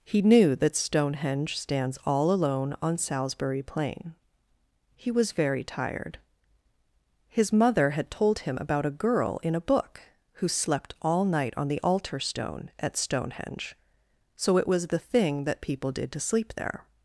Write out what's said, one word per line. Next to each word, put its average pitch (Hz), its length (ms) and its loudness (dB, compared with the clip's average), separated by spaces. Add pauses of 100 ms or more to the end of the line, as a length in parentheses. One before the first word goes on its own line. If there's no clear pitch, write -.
He 208 180 2
knew 202 340 8
that 151 200 2
Stonehenge 147 800 -2
stands 131 480 -2
all 147 260 2
alone 143 500 0
on 165 160 0
Salisbury 135 640 -4
Plain. 151 520 -6 (800)
He - 160 -6
was 226 200 2
very 139 320 0
tired. - 560 -8 (1080)
His 220 260 0
mother 214 380 4
had 147 200 -4
told 214 280 0
him 131 200 -4
about 147 260 -2
a 147 60 0
girl 165 500 -2
in 165 140 -2
a 170 60 -2
book - 400 0 (320)
who - 140 -4
slept - 540 -2
all 170 240 0
night 151 300 0
on 143 120 -2
the 147 140 -2
altar 180 380 0
stone - 600 -8
at - 180 -4
Stonehenge. - 800 -6 (600)
So 185 220 2
it 185 100 2
was 175 200 0
the 170 120 0
thing 156 500 2
that - 160 -2
people 135 300 -4
did 131 200 -6
to 151 80 -8
sleep 220 360 -2
there. - 300 -8 (180)